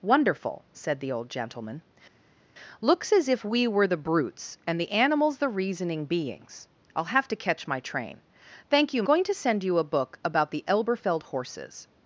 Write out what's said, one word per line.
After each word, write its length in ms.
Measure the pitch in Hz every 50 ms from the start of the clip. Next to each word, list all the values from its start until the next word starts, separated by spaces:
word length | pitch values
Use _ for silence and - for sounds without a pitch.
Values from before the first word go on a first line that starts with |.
"Wonderful," 640 | - 190 247 302 285 202 156 - - - 71 - _ _ _
said 260 | - - 160 147 135
the 120 | 139 131
old 180 | 127 117 120 123
gentleman, 540 | - 131 117 113 - 123 110 110 117 160 _ _ _ _ - - _ _ _ _ _ _ _ _ _ - - - - _
"looks 320 | - 240 330 - - - 427
as 160 | 392 285 262
if 160 | 254 214 -
we 220 | 208 226 240 247
were 200 | 233 202 202 202
the 100 | 185 180
brutes, 600 | 156 143 160 165 165 135 101 - - - - - _ _
and 140 | 170 165 170
the 100 | 175 -
animals 460 | 208 208 247 285 302 294 302 302 285
the 120 | - 285 262
reasoning 560 | 208 190 190 190 190 170 180 170 165 156 151
beings 640 | 139 170 175 156 127 95 - - - - - - _ _ _ _ _ _
I'll 100 | - 165
have 220 | 165 220 269 269 -
to 60 | 226
catch 320 | - - 185 165 - -
my 120 | - 139 131
train 440 | - - - 135 117 76 - - _ _ _ _ - - - - - _
Thank 240 | 294 285 302 - -
you, 100 | 247
going 220 | 202 269 294 349 370
to 100 | 381 392
send 300 | - - 262 220 202 185
you 140 | 185 175
a 60 | 170 160
book 360 | 147 - 143 131 - - _ -
about 280 | 170 156 160 151 -
the 120 | - 151 -
Elberfeld 560 | - 196 214 226 233 240 226 - 202 170 160 -
horses." 640 | - - 131 127 - - 90 67 - - - - _ _ _ _